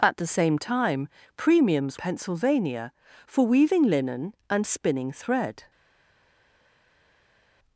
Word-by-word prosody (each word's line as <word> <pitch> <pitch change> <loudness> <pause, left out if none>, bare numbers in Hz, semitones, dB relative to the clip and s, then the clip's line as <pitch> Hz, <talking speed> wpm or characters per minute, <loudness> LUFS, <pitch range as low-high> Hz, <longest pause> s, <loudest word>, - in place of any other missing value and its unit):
At - - +5
the 175 - -4
same 165 -2 +1
time 150 - -1 0.3
premiums 180 - +3
Pennsylvania 175 - -2 0.3
for 260 -3 +2
weaving 300 +8 +5
linen 140 - 0
and 205 +1 0
spinning 130 -2 -2
thread. 250 - -4
175 Hz, 95 wpm, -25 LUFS, -, 0.3 s, At